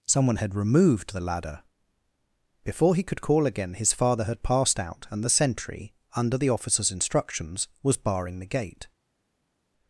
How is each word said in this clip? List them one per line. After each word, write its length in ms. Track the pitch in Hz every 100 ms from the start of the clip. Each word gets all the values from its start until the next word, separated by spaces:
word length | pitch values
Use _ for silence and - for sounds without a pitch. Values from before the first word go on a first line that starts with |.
| -
Someone 300 | 143 131 107
had 180 | 107
removed 580 | 101 104 143 190 107 -
the 80 | 95
ladder. 420 | 87 87 80 73 _ _ _ _ _ _ _ _ _ _
Before 320 | - - 165
he 80 | 175
could 180 | 185 -
call 240 | - 151
again 300 | 143 104 92
his 180 | 92 110
father 320 | - 123 117
had 180 | 104 117
passed 360 | - 127 127 -
out 280 | 87 - -
and 140 | 104
the 60 | 117
sentry, 640 | - 143 110 - - 104 _ _
under 220 | - 120 131
the 120 | 139
officer's 420 | 113 - - 104
instructions, 760 | 92 - 156 - - 80 90 - _
was 160 | 135 131
barring 420 | 110 92 90 92
the 60 |
gate. 420 | 95 135 92 - - _ _ _ _ _ _ _ _ _